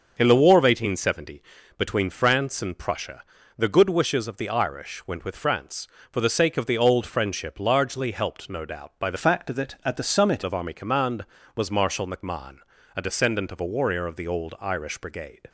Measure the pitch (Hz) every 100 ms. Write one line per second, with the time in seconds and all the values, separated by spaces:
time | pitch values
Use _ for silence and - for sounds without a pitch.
0 | _ - 120 123 160 185 135 120 110 92
1 | 104 82 76 73 _ - _ _ - 107
2 | 92 - 123 131 139 - 98 87 - 87
3 | - 65 _ _ _ - 110 143 190 170
4 | 151 135 110 101 104 117 90 69 - -
5 | - 85 95 - 147 104 69 - - -
6 | - 123 113 - 165 143 117 117 120 123
7 | 110 - 104 90 78 - 101 135 131 131
8 | 131 101 98 - - 90 80 78 73 _
9 | 95 90 160 175 - 123 135 - 135 120
10 | - - 202 139 92 92 85 78 101 139
11 | 127 117 - _ - - 98 101 95 -
12 | 92 92 92 82 67 69 _ _ _ -
13 | 92 - 120 107 95 90 87 117 127 87
14 | 87 80 85 87 80 - 98 90 76 -
15 | 87 87 71 - -